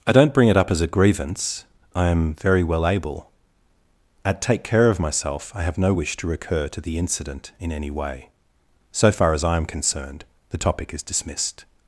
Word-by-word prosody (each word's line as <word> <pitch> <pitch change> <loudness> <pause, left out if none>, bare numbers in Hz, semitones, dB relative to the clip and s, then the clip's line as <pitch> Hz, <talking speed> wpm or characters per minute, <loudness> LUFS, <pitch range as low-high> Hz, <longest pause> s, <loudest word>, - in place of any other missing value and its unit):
I - - +6
don't 135 +2 +8
bring 125 -5 +7
it 100 - +5
up 95 +1 +4
as 90 -3 +1
a 85 - +1
grievance. 100 +2 +1 0.3
I 90 0 +1
am 85 -2 +1
very 95 +2 +2
well 80 0 0
able 100 -1 -3 0.9
at - - -1
take - - +1
care 115 +1 +5
of 105 - +1
myself 75 -3 -3
I - - -5
have 90 +1 -4
no 95 0 +3
wish 85 -6 -2
to 90 - -6
recur 80 - -3
to - - -11
the 80 0 -6
incident 75 -5 -4
in 85 - -6
any 75 -1 -7
way. 70 -3 -8 0.6
So - - +5
far 80 - +3
as 80 - -2
I 85 0 +2
am 80 -1 -1
concerned, 70 0 -3 0.3
the - - -6
topic - - -3
is - - -7
dismissed." - - -3
85 Hz, 200 wpm, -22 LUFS, 75-95 Hz, 0.9 s, don't